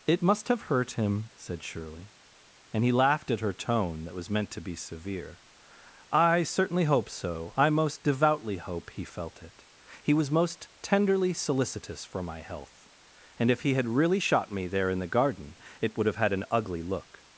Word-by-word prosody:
"It 170 Hz, +4 st, +3 dB
must 205 Hz, +3 st, +3 dB
have 245 Hz, -3 st, +1 dB
hurt 125 Hz, -4 st, 0 dB
him," 105 Hz, 0 st, -1 dB
said 85 Hz, -2 st, -9 dB
Shirley; 80 Hz, +5 st, -11 dB, 0.6 s
and 110 Hz, -, +1 dB
he 125 Hz, -, +4 dB
laughed 135 Hz, +5 st, +4 dB
at 115 Hz, -4 st, 0 dB
her 105 Hz, -3 st, -1 dB
tone 90 Hz, -7 st, -2 dB
that 85 Hz, +1 st, -11 dB
was 90 Hz, +3 st, -8 dB
meant 105 Hz, -1 st, 0 dB
to -, -, -9 dB
be 90 Hz, -, -5 dB
severe. 85 Hz, +2 st, -9 dB, 0.7 s
"I 170 Hz, +1 st, +6 dB
certainly 180 Hz, +1 st, +1 dB
hope 150 Hz, -2 st, +3 dB
so; 85 Hz, -2 st, -7 dB
I 140 Hz, +3 st, +6 dB
most 155 Hz, -1 st, +1 dB
devoutly 145 Hz, -7 st, +2 dB
hope 85 Hz, -1 st, -8 dB
he -, -, -9 dB
felt -, -, -10 dB
it! -, -, -20 dB, 0.3 s
He 150 Hz, -, +3 dB
was 150 Hz, -2 st, +1 dB
most 170 Hz, +2 st, +1 dB
tenderly 195 Hz, -2 st, +3 dB
solicitous 135 Hz, -6 st, -2 dB
for 95 Hz, -, -7 dB
my 80 Hz, -2 st, -9 dB
health; -, -, -14 dB, 0.5 s
and 120 Hz, +1 st, +4 dB
if 125 Hz, -, 0 dB
he 140 Hz, -2 st, +2 dB
had 130 Hz, -2 st, +1 dB
really 160 Hz, -, +3 dB
shot 175 Hz, -, +2 dB
me 95 Hz, -2 st, -4 dB
there 95 Hz, 0 st, +1 dB
in 95 Hz, 0 st, -1 dB
the 90 Hz, -, -4 dB
garden 75 Hz, -3 st, 0 dB, 0.2 s
it 110 Hz, -, -2 dB
would 110 Hz, -1 st, +1 dB
have 110 Hz, -, +2 dB
had 110 Hz, -2 st, +2 dB
an 100 Hz, +1 st, -1 dB
ugly 95 Hz, -8 st, -1 dB
look. 95 Hz, +3 st, -7 dB
115 Hz, 195 wpm, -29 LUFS, 95-155 Hz, 0.7 s, I